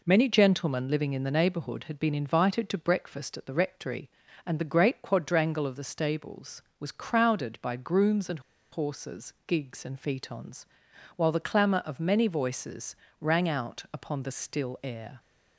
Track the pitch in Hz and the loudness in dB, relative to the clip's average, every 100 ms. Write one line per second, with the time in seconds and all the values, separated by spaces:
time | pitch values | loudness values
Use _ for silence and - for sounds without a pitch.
0 | - 196 262 208 196 185 156 127 131 147 | 6 4 6 6 6 6 0 -2 0 0
1 | 147 135 135 151 180 180 131 117 - 147 | 0 0 0 2 2 0 -6 -8 -8 -2
2 | 156 147 143 160 190 214 214 165 - 180 | 0 0 2 4 4 2 -4 -2 0 0
3 | - 135 - - - 135 185 _ 135 117 | 0 -10 -8 -10 -4 0 0 _ -6 -6
4 | 147 _ _ - - 156 156 165 202 - | -8 _ _ -14 -4 -2 2 4 4 2
5 | - 190 151 170 156 156 139 127 139 - | 0 0 4 2 2 0 -4 -6 -12 -4
6 | 151 156 - - - - _ _ 143 - | -2 -2 -8 -14 -16 -18 _ _ -12 -10
7 | - 233 233 208 123 - 127 123 127 180 | -2 2 2 2 -4 -6 -6 -6 0 2
8 | 208 214 185 160 - _ _ - 147 143 | 4 2 -2 -8 -10 _ _ -4 -4 -6
9 | 127 - - _ - 165 135 - 135 135 | -12 -12 -14 _ -2 -2 -2 -12 -10 -6
10 | 151 135 - 120 131 127 - _ _ - | -4 -4 -6 -10 -12 -16 -20 _ _ -20
11 | - - 160 160 - 214 202 190 - 131 | -20 0 2 2 2 2 4 2 -2 -4
12 | 165 214 226 165 127 127 - - - - | 2 2 2 0 -2 -4 -10 -10 -12 -14
13 | - _ 156 165 180 143 117 - - - | -20 _ 0 2 2 0 -4 -10 -12 -14
14 | - 139 131 - - 147 127 127 135 113 | -6 -4 -4 -8 -6 -4 -4 -6 -8 -8
15 | 110 127 _ _ _ | -12 -16 _ _ _